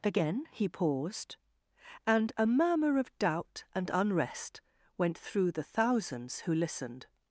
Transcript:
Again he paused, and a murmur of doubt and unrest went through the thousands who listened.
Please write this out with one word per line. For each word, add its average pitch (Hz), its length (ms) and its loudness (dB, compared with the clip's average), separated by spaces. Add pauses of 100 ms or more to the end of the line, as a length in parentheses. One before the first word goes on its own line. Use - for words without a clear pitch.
Again 196 480 0
he 208 160 -2
paused, 156 680 -2 (680)
and 220 300 2
a 226 80 4
murmur 302 520 4
of 262 220 -2
doubt - 540 -2
and 185 200 -2
unrest 185 680 0 (360)
went 175 200 2
through 185 340 0
the 156 120 -4
thousands 220 800 -2
who 170 120 -2
listened. 131 540 -4 (220)